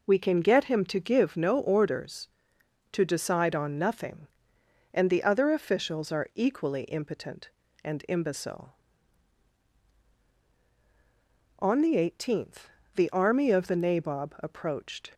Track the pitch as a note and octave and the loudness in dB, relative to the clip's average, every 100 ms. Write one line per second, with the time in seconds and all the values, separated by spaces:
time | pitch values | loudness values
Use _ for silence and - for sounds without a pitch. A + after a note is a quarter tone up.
0 | - G3 F#3+ F3+ E3+ B3+ C#4 A3+ F#3 G3 | 4 2 4 2 6 4 4 -2 0 -4
1 | - B3+ F3+ E3+ E3+ C4+ - G3 G3+ B2+ | 0 2 2 0 0 0 2 2 2 -2
2 | - - - _ _ _ _ _ _ - | -8 -16 -18 _ _ _ _ _ _ -2
3 | F#3 E3 - F3 E3+ E3 D3 D3 F#3+ A#3 | 0 0 0 0 0 0 -4 -2 -2 -2
4 | - - D3+ _ _ _ _ _ _ - | -12 -12 -20 _ _ _ _ _ _ 0
5 | F#3 F3+ G3+ G3+ C#4+ - - F#3 - D#3+ | 2 4 4 4 2 0 0 -2 -2 -6
6 | D3+ D#3 - - B3 - D3 C#3 A#2 D#3 | -4 -4 -4 -2 -2 0 -4 -4 -4 -6
7 | D3 D#3 C#3+ - - _ _ _ - D3+ | -6 -10 -12 -14 -18 _ _ _ -8 -8
8 | - F3 D#3 - - - - _ _ _ | -4 -4 -2 -6 -10 -12 -18 _ _ _
9 | _ _ _ _ _ _ _ _ _ _ | _ _ _ _ _ _ _ _ _ _
10 | _ _ _ _ _ _ _ _ _ _ | _ _ _ _ _ _ _ _ _ _
11 | _ _ _ _ _ _ G3 B3+ E4 B3 | _ _ _ _ _ _ 0 2 4 2
12 | E3+ - - G3+ G#2+ - - _ _ - | 0 -2 -2 -2 -4 -16 -20 _ _ 0
13 | E3+ F#3 G3 B3+ C#4+ F#3 F3+ F3 F3 E3+ | 0 2 2 2 4 2 2 -2 2 0
14 | D#3 C#3+ C#3+ - D#3 - E3+ C3+ - - | -2 -6 -8 -10 -12 -8 -6 -6 -8 -14
15 | - | -14